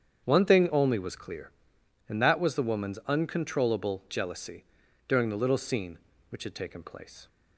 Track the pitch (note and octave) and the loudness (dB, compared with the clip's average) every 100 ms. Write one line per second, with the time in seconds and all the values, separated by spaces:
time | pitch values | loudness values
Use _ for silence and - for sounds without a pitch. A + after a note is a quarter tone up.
0 | _ _ - D#3 G3 F#3+ F3 D3 C#3 A2+ | _ _ 2 2 6 6 6 2 2 2
1 | F2+ - - D#2+ - _ _ _ _ _ | -4 -10 -12 -12 -12 _ _ _ _ _
2 | - A2 C3 D#3+ E3+ C3 A#2 G#2+ G2+ G2 | -8 2 2 4 0 0 -2 -2 -4 -6
3 | - D3 D#3+ F3 D#3 C#3+ B2 G#2+ G#2 F#2+ | -2 -2 0 -4 -4 0 0 0 -2 -6
4 | _ A#2 F#2 E2+ - E2+ _ _ _ _ | _ -4 -4 -6 -12 -16 _ _ _ _
5 | - C3 A#2 G#2 B2+ C3 - A#2+ F2+ E2 | 0 2 2 0 0 0 0 -4 -4 -12
6 | _ _ _ - G#2+ - F#2 - - - | _ _ _ -10 -10 -8 -10 -10 -14 -16
7 | - - - _ _ | -18 -20 -20 _ _